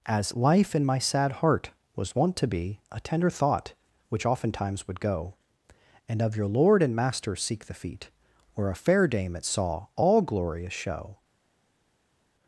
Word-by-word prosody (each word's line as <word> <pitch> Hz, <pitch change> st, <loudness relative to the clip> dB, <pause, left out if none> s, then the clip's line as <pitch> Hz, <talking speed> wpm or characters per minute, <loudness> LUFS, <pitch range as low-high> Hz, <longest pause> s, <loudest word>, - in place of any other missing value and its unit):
As 105 Hz, -2 st, -1 dB
life 160 Hz, +9 st, +4 dB
in 145 Hz, -, +2 dB
my 130 Hz, 0 st, +2 dB
sad 140 Hz, +3 st, +1 dB
heart 155 Hz, -6 st, +1 dB, 0.3 s
was 95 Hz, 0 st, -5 dB
wont 180 Hz, 0 st, +2 dB
to 140 Hz, -, +1 dB
be 95 Hz, 0 st, -5 dB
A 115 Hz, -, -9 dB
tender 170 Hz, +2 st, 0 dB
thought 145 Hz, -3 st, 0 dB, 0.4 s
which -, -, -3 dB
oftentimes 100 Hz, -5 st, -2 dB
would 95 Hz, -1 st, -9 dB
go. 95 Hz, -3 st, -3 dB, 0.7 s
And 115 Hz, 0 st, -2 dB
of 110 Hz, -1 st, -1 dB
your 105 Hz, -2 st, -1 dB
Lord 160 Hz, -, +6 dB
and 130 Hz, -8 st, +3 dB
Master 120 Hz, +1 st, -1 dB
seek -, -, -4 dB
the -, -, -12 dB
feet, -, -, -12 dB, 0.5 s
Where 100 Hz, -2 st, -2 dB
a -, -, -5 dB
fair 185 Hz, -, +4 dB
dame 95 Hz, -, -3 dB
it 90 Hz, -, -10 dB
saw 90 Hz, -1 st, -2 dB
all 200 Hz, +7 st, +6 dB
glorious 90 Hz, -, -4 dB
show. -, -, -8 dB
115 Hz, 170 wpm, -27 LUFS, 100-150 Hz, 0.7 s, Lord